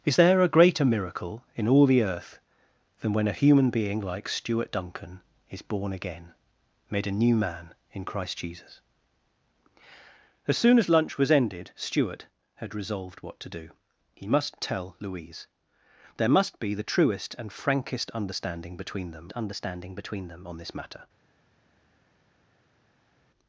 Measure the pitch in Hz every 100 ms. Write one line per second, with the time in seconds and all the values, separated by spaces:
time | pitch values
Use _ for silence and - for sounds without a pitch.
0 | - 139 170 185 180 160 180 156 135 110
1 | 90 - 87 107 _ - 110 135 139 127
2 | 104 87 - - _ _ _ _ _ _
3 | 110 104 104 95 143 143 131 113 104 104
4 | 98 92 - - - 113 113 101 90 -
5 | 87 92 _ _ _ 95 - 104 98 95
6 | 95 82 85 _ _ _ _ _ _ 104
7 | 101 98 120 113 95 85 82 - _ 98
8 | 92 101 92 - 87 87 - - _ _
9 | _ _ _ _ _ _ _ _ - -
10 | - _ _ _ - 135 233 247 170 165
11 | 156 - 135 147 117 90 87 - - 151
12 | 107 92 - _ _ _ 104 107 95 101
13 | 92 - 90 - 95 87 82 _ _ _
14 | _ _ 98 143 - _ - 101 92 -
15 | 101 92 80 82 - _ _ _ _ _
16 | - - 113 160 196 _ 101 101 - -
17 | 143 98 - - 107 - - 139 - 120
18 | - 113 98 - 95 85 87 90 92 98
19 | 90 80 87 120 107 98 98 90 92 95
20 | - 101 92 85 90 85 85 78 - -
21 | - _ _ _ _ _ _ _ _ _
22 | _ _ _ _ _ _ _ _ _ _
23 | _ _ _ _